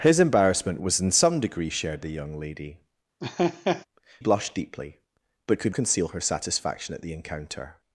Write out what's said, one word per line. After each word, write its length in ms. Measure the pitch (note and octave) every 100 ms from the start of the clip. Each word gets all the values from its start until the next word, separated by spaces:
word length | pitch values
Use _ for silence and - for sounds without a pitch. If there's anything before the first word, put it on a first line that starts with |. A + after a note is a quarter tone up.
His 180 | D#3 E3
embarrassment 640 | E3+ A#2 F#2+ F2+ - F2
was 180 | F#2 -
in 120 | F#2
some 280 | - E3+ D#3+
degree 300 | A2 - E2
shared 320 | - E2 D2+
the 80 | D#2+
young 280 | D#2 D2 D2+
lady; 420 | D2+ D2 D2 - _ _ _ _ C3+ - F3 - G3 F3 - _ _ _
blushed 360 | G#2+ G2+ -
deeply, 440 | - D#2+ - C#2+ - _ _ _ _ -
but 140 | G#2
could 140 | A2
conceal 360 | F#2 B2 - E2
her 120 | F2
satisfaction 760 | - D#2+ - - D#2 - - -
at 60 |
the 100 | E2+
encounter. 640 | D#2+ - D#2 D2+ - C2+ - _